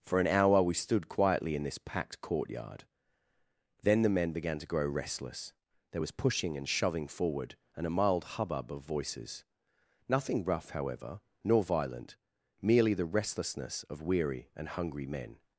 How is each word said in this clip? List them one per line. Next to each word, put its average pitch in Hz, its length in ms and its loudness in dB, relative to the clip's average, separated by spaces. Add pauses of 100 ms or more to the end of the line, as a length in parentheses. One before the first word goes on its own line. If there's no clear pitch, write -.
For - 180 0
an 87 80 4
hour 98 340 6
we 87 120 2
stood - 360 0
quietly 90 460 2
in 73 80 -2
this 71 140 -4
packed - 440 -8
courtyard. 57 640 -6 (960)
Then 107 180 8
the 110 80 6
men 87 240 2
began 78 260 -2
to 78 60 -10
grow 78 200 0
restless. 69 680 -6 (380)
There 82 100 -2
was 78 120 -2
pushing 90 460 0
and 71 100 -6
shoving 82 400 0
forward, 71 480 -2 (200)
and 82 100 -4
a 85 100 -2
mild 92 280 4 (120)
hubbub 71 360 -4
of 71 120 -8
voices. 71 600 -6 (640)
Nothing 123 360 0
rough, 82 280 -2
however, 69 480 -6 (240)
nor 107 200 4
violent; 69 520 -2 (460)
merely 110 320 6
the 87 180 0
restlessness 87 760 -4
of 73 120 -10
weary 78 540 0
and 76 140 -8
hungry 73 360 -4
men. 64 340 -8 (180)